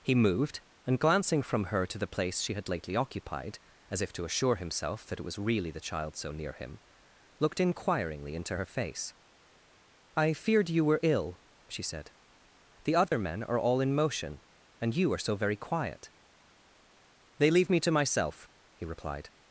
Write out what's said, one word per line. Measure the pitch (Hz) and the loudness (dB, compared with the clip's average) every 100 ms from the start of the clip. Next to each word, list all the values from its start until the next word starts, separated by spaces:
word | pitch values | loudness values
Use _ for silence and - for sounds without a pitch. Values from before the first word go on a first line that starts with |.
He | - | 4
moved, | 127 107 92 147 - - - | 6 6 4 0 -4 -16 -10
and | - 127 | -2 2
glancing | 156 190 190 151 | 4 4 4 0
from | - 120 | 2 -2
her | 92 104 | 0 0
to | 92 101 | 0 -4
the | 101 | -4
place | - 92 - | -2 -2 -2
she | - | -4
had | 101 98 | -4 -4
lately | 87 - | -6 -2
occupied, | 101 131 95 - 73 78 - - - - | -4 -2 -6 -6 -8 -8 -12 -20 -20 -6
as | 98 | -4
if | 95 | -4
to | - | -4
assure | 87 - 131 | -4 0 2
himself | 101 87 - 76 104 | 0 -2 -4 -4 -6
that | - - | -8 -8
it | |
was | - 90 | -6 -4
really | 104 113 85 | 0 0 -2
the | 78 | -6
child | - 82 78 | -8 -6 -4
so | - 73 | -4 -4
near | 76 73 | -6 -8
him, | - 62 - - - - - - - | -8 -12 -12 -18 -20 -20 -20 -20 -2
looked | 151 - | -2 2
inquiringly | 180 170 - 160 85 73 71 | 0 0 -2 0 -2 -6 -6
into | 80 85 | -6 -4
her | 90 | -4
face. | 92 - 87 - - - - - - - - - - - - | -4 -4 -4 -6 -10 -12 -20 -20 -20 -20 -20 -20 -20 -20 -6
'I | - 156 | 0 2
feared | 156 - 220 175 | 2 2 2 4
you | 165 | 2
were | 151 151 | 4 4
ill,' | 160 127 82 92 - - - | 4 2 0 -8 -20 -20 -14
she | - | -8
said. | - 80 - - - - - - - - | -6 -8 -12 -20 -20 -20 -20 -20 -20 -6
'The | - | 0
other | 160 185 131 | 2 4 2
men | 90 92 | 0 -4
are | 117 120 | -2 2
all | 120 127 | 2 2
in | 135 | 2
motion, | 139 151 - 73 73 - - - - | 2 2 0 -8 -10 -18 -20 -20 -4
and | 117 | -2
you | 127 175 | 2 2
are | 87 | 2
so | - | 0
very | 104 104 104 | 0 0 -2
quiet. | - 165 113 - - - - - - - - - - - - _ _ - | -2 -2 -2 -6 -18 -20 -20 -20 -20 -20 -20 -20 -20 -20 -20 _ _ 2
'They | 147 | 4
leave | 175 185 | 6 4
me | 175 | 2
to | 170 | 4
myself,' | 156 143 - 78 - - - - | 2 2 0 -2 -4 -20 -20 -20
he | - | -12
replied | 80 82 78 73 - - - | -8 -6 -6 -6 -10 -20 -20